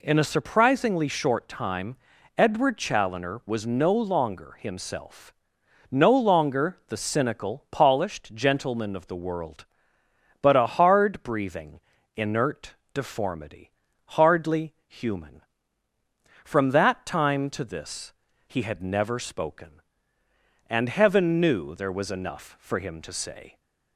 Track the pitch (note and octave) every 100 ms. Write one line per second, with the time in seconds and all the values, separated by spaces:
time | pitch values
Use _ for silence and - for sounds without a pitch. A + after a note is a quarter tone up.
0 | - D3+ D3 D#3 - A3 A#3+ C4+ A#3 F3
1 | D3 - D3 A#2 - - A2 F2+ G2 C3+
2 | _ _ _ - A3 G#3+ C4+ G#3+ - A#2
3 | F#2+ F2+ F2+ A2+ - A2 A2+ A#2+ D#3+ A3
4 | G#3 F3 A#2+ F2 C#2+ - - F#2 - F2
5 | C#2+ - - _ _ _ _ _ _ C3
6 | F3 C4 A3 F3 D3 C3 E3 F3+ _ G#2+
7 | - D#3 B2+ A2 G2+ C3+ _ - C#3+ C3
8 | G3 - - A2 C#3 C#3 C#3+ A#2+ G#2 F#2+
9 | - F#2 F2+ F2 D#2+ D#2+ - _ _ _
10 | _ _ _ _ C#3 C3+ A#2 - F3 G3+
11 | G#3 F#3 - A2 G2 E2+ D2+ D2 _ _
12 | _ - G#2+ A2 C#3 - - _ _ -
13 | C3 - G2 E2 D2 - - _ _ _
14 | _ - D#3 E3+ D#3+ D#3+ D#3 _ _ -
15 | A#2+ F#2+ D2+ - _ _ _ _ _ _
16 | _ _ _ _ - D3+ C3+ C#3 G#3+ A#3+
17 | - F3 D3 C#3 C#3 - A#2 F2 C#2+ -
18 | - _ _ _ _ C3 A2 F#2 F#2 G2+
19 | G#2 A#2+ - - D#2+ - D#2+ D2+ _ _
20 | _ _ _ _ _ _ _ A2+ A#2+ E3+
21 | G#3+ G3 F3 E3+ E3+ G#2+ C#2+ F2 G2 F#2
22 | G2 F#2 F#2 - - - - G#2 F#2 D#2+
23 | - F2+ - - - _ _ _ _